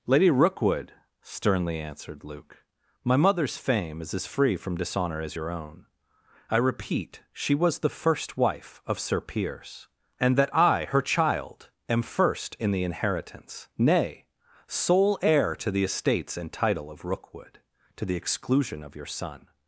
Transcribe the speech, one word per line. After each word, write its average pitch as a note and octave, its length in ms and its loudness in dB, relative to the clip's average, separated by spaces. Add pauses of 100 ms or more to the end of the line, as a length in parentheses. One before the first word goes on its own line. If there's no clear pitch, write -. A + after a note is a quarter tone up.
"Lady D#3 240 6
Rookwood," A#2 640 2 (280)
sternly F2 560 0
answered D2+ 460 -10
Luke, D2 420 -12 (380)
"my B2 140 4
mother's E3+ 400 2
fame F2 440 -2
is D#2+ 140 -6
as F#2 100 -2
free B2+ 320 2
from F2+ 200 -4
dishonor E2+ 440 -2
as D#2 160 -6
your E2 160 -4
own. D#2+ 360 -10 (640)
I A2+ 100 0
repeat, B2 640 -2 (100)
she - 200 -4
was D#3 280 2
the D3+ 80 0
first - 480 -2
wife A#2 500 -2
of G#2+ 140 -2
Sir F#2 200 0
Piers; - 680 -6 (320)
and B2+ 180 4
that C#3 160 2
I, D3 300 4
her C#3 160 2
child, A2+ 680 -2 (180)
am A#2 140 2
first - 580 0
in G#2+ 100 2
the F#2 140 2
inheritance; - 920 -4
nay, A#2+ 520 0 (400)
sole F#3+ 520 2
heir C3 360 2
to - 140 -4
the G2 140 2
estates - 520 -2
and E2+ 160 -6
title D#2+ 400 -2
of - 120 -14
Rookwood, - 540 -8 (380)
to - 80 -6
the F#2 100 -2
exclusion F2 680 -2
of D2 100 -16
your D2 120 -10
son. D2 420 -10 (200)